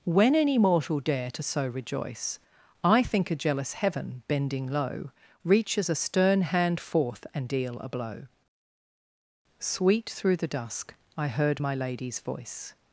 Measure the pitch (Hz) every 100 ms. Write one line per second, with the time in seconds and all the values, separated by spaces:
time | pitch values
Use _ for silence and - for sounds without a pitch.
0 | - 170 233 311 294 262 196 170 - 151
1 | 131 135 123 - - 151 135 123 117 139
2 | 135 - - - _ _ _ _ 170 226
3 | 240 202 180 156 156 139 139 - 196 143
4 | 127 123 - 143 139 131 131 143 131 -
5 | 135 _ _ _ 170 214 220 - 180 160
6 | - 190 190 196 175 180 175 170 - 165
7 | 123 117 - 151 127 135 127 120 127 123
8 | 117 107 135 _ _ _ _ _ _ _
9 | _ _ _ _ _ _ - - 185 226
10 | - - 196 180 160 139 117 - - -
11 | _ - 147 113 147 139 143 135 127 123
12 | 127 - - 135 113 - - - _